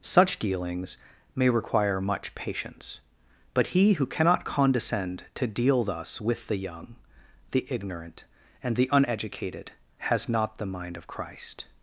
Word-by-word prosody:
Such 185 +1 +6
dealings 90 -2 -2 0.4
may 130 -1 +5
require 105 -4 +2
much 100 -1 -3
patience. - - -6 0.5
But - - +3
he 195 +3 +6
who 150 -7 +1
cannot 165 +6 +3
condescend 115 -9 +1
to 130 - 0
deal 120 +3 +3
thus 100 0 -3
with 115 +2 -1
the 105 - 0
young, 95 +5 -9 0.5
the - - +1
ignorant, 85 -4 -6 0.4
and 120 -2 -1
the 125 +1 +4
uneducated, 120 -7 0 0.3
has - - +2
not 110 -1 0
the 105 - -4
mind 90 -2 -6
of 85 - -13
Christ. - - -8
110 Hz, 140 wpm, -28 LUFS, 95-125 Hz, 0.5 s, Such